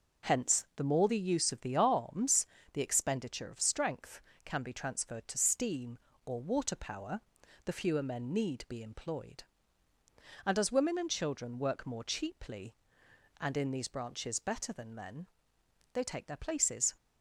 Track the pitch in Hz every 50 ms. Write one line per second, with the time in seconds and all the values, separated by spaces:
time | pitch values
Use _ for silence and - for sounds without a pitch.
0 | _ _ _ _ - - 151 127 120 - - - - _ _ - 143 139 147 160
1 | 196 214 233 214 185 185 175 165 - - 143 - - 127 127 151 208 262 254 139
2 | 117 - - 175 247 269 - - - _ - - - - - 147 131 - - -
3 | - - 135 131 - 120 - - - 104 113 - - - - - 294 214 135 -
4 | - - - - - - - _ _ - - 143 123 123 123 - - 135 - -
5 | - - 120 113 - - - 131 - - - - 247 226 170 131 123 120 117 -
6 | _ _ _ _ _ - 127 117 127 170 240 285 262 - 180 - - - 107 98
7 | 98 104 165 226 _ _ _ _ - - - - _ - - - - 185 156 147
8 | 139 131 123 120 120 123 165 220 226 185 135 113 - _ 123 117 110 110 110 -
9 | - 165 160 131 - 117 - - - _ _ _ _ _ _ _ _ _ _ _
10 | _ _ _ - - - - - - 196 190 214 208 - 240 269 285 330 349 359
11 | 349 330 - - 175 151 135 - 123 120 120 123 139 135 127 - - 135 120 113
12 | 117 - - - 311 320 - _ - - 117 101 95 113 - _ _ _ _ _
13 | _ - - _ _ _ _ _ - 143 135 147 139 135 131 131 120 - - 139
14 | 120 120 127 - - 123 113 - _ 190 220 - - - 208 - 117 113 113 113
15 | 98 92 104 147 180 _ _ _ _ _ _ _ _ _ _ _ _ _ _ 247
16 | 247 - - 120 - - 147 - - - 320 285 - - 117 110 - - - _
17 | _ _ _ _